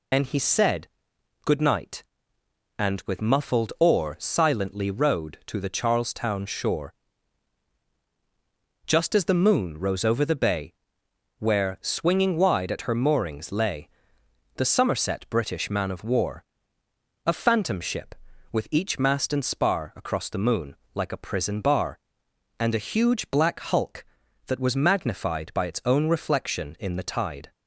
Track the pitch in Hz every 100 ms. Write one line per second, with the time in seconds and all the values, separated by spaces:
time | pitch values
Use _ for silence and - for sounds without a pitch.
0 | _ 135 139 143 - - 190 87 - _
1 | _ _ _ _ - 139 151 98 - -
2 | _ _ _ _ _ _ _ - 101 98
3 | - 92 110 139 - 120 113 - 170 107
4 | 78 - - - 156 120 95 101 98 98
5 | 147 92 78 - - 104 95 - 117 120
6 | 120 - 117 98 98 - 117 85 73 _
7 | _ _ _ _ _ _ _ _ _ _
8 | _ _ _ _ _ _ _ _ - 156
9 | - 208 180 175 196 160 90 78 95 95
10 | 110 120 143 151 110 85 76 _ _ _
11 | _ _ _ _ 107 104 95 95 - -
12 | 165 190 190 165 185 110 92 101 - 117
13 | 135 147 87 73 - 101 110 78 - _
14 | _ _ _ _ _ - 131 - 254 135
15 | - 87 - 113 110 85 - 101 98 92
16 | 110 123 85 76 _ _ _ _ _ _
17 | _ _ - - - 233 190 95 - 80
18 | - - - - - 110 - 156 190 -
19 | 135 139 - 143 - - 117 90 78 -
20 | - 95 - 98 113 107 71 - _ 101
21 | 92 - - 98 95 104 139 139 80 -
22 | _ _ _ _ _ _ 117 110 - 214
23 | 240 240 - 143 165 - - 165 101 -
24 | - _ _ _ - 131 127 131 160 196
25 | 123 95 90 80 80 - 90 - 123 139
26 | 156 165 - 143 - - 73 76 98 87
27 | - - 92 71 73 _